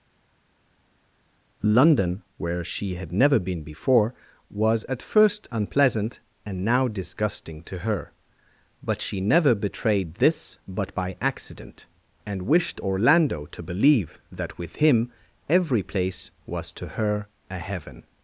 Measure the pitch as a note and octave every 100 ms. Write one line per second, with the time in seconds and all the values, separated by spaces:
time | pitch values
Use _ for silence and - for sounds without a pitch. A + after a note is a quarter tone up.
0 | _ _ _ _ _ _ _ _ _ _
1 | _ _ _ _ _ _ G#2+ G#2+ D#3+ C3
2 | F2+ F#2 _ _ E2+ F2 E2+ - G2+ F2
3 | E2 F2+ C#3+ B2 F#2 F2 D#2 D2+ - B2+
4 | A2 - - _ _ G#2 A2 A2+ - B2+
5 | - G#3+ G#3+ - - A#2 G2+ C#3+ C#3 A2+
6 | A2 - _ _ - F#2+ G2+ B2 B2+ G2+
7 | F2+ - G#2 - - D#2 - F2+ G#2 G2
8 | C#2+ _ _ _ _ _ _ _ - G#2
9 | - G2 G2 D#3 D#3 G#2+ G2+ - A2+ G#2
10 | F2 F2 C3+ D#3+ - - - F#2+ G2+ -
11 | F#2 F#2 C3 - - - - - - _
12 | _ _ - G2 F#2 E3+ - - F#2+ F#2+
13 | A#2+ E3+ D3 E2 D2 - D#2+ F2+ C3+ C#3
14 | D#2+ - _ F2+ F2 - E2+ - D3+ A#2
15 | A#2+ _ _ _ - F3+ E3 A#2+ F#2 G2
16 | F#2 - - _ - E2+ E2 - E2+ -
17 | G#2+ G#2 G#2 _ _ F#2 G2 F#2+ - B1
18 | - _